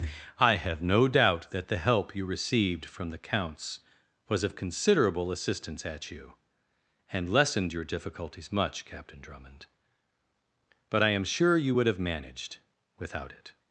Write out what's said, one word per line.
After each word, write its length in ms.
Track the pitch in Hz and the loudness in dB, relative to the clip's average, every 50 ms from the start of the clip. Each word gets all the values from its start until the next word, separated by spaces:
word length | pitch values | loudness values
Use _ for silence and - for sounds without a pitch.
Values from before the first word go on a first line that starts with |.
| 82 78 - - - - - - | -6 -8 -8 -12 -16 -18 0 4
"I 160 | 127 117 107 | 4 4 4
have 260 | 90 - 92 82 78 | 4 0 -2 -2 0
no 260 | 87 90 98 110 131 | 2 4 6 6 6
doubt 460 | 139 127 143 120 101 87 82 - - | 6 6 6 6 6 4 2 -4 -8
that 160 | - 92 87 | -8 -8 -4
the 100 | - 110 | -2 -4
help 380 | 90 78 120 120 104 90 - - | 0 2 4 4 4 2 -2 -6
you 100 | 98 95 | -6 -4
received 600 | 90 90 - - - 135 117 101 92 87 82 - | -4 -4 -4 -4 0 2 2 2 2 0 -4 -8
from 240 | - - - 90 85 | -14 -10 -8 -8 -8
the 100 | 80 78 | -8 -10
counts 600 | - - - 107 90 82 78 - - - - - _ _ _ _ _ _ _ _ _ _ | -6 -4 -2 -2 -2 -4 -8 -10 -12 -12 -12 -14 _ _ _ _ _ _ _ _ _ _
was 140 | 107 90 | 0 0
of 120 | 95 95 - | 0 -2 -4
considerable 760 | - 98 90 82 - - 214 208 165 120 98 85 90 87 90 | -4 -8 -6 -6 0 2 4 4 6 4 2 2 0 -2 -2
assistance 540 | 90 - - - 98 - - - 78 78 - | -4 -4 -2 -4 -4 -4 -6 -10 -10 -8 -8
at 260 | 85 78 76 - - | -8 -8 -8 -10 -12
you, 240 | - 71 - - - _ _ _ _ _ _ _ _ _ _ _ _ _ _ _ | -14 -14 -16 -20 -20 _ _ _ _ _ _ _ _ _ _ _ _ _ _ _
and 180 | - 98 90 87 | -4 -4 -2 2
lessened 440 | 98 131 147 143 - 107 92 85 | 2 2 2 2 0 -2 -2 -2
your 120 | 76 85 80 | -2 -6 -6
difficulties 680 | 76 87 85 - 90 - - 85 78 - - 80 - | -6 -6 -6 -6 -10 -10 -8 -10 -10 -10 -16 -12 -4
much, 320 | 101 101 92 78 - - - | -2 0 0 0 -4 -10 -12
Captain 360 | - - - 78 - - 73 | -12 -16 -16 -16 -18 -20 -18
Drummond; 460 | 69 73 76 67 67 65 67 71 - _ _ _ _ _ _ _ _ _ _ _ _ _ _ _ _ _ _ _ _ _ _ _ _ _ | -18 -16 -18 -18 -18 -20 -20 -20 -20 _ _ _ _ _ _ _ _ _ _ _ _ _ _ _ _ _ _ _ _ _ _ _ _ _
but 140 | - 107 | 2 4
I 60 | 107 107 | 4 4
am 160 | 104 98 95 | 4 2 0
sure 320 | 92 - - 170 175 175 | -2 0 2 4 4 4
you 180 | 165 143 135 | 4 2 2
would 140 | 123 123 120 | 2 4 4
have 120 | 113 101 90 | 4 2 2
managed, 600 | 92 87 82 78 69 64 64 - - - - - _ _ _ _ _ _ _ _ | -2 -2 -2 -4 -8 -12 -14 -14 -14 -14 -14 -18 _ _ _ _ _ _ _ _
without 340 | 90 - - 76 69 - | -12 -8 -8 -8 -8 -10
it. 200 | - - _ - _ _ _ _ | -14 -18 _ -20 _ _ _ _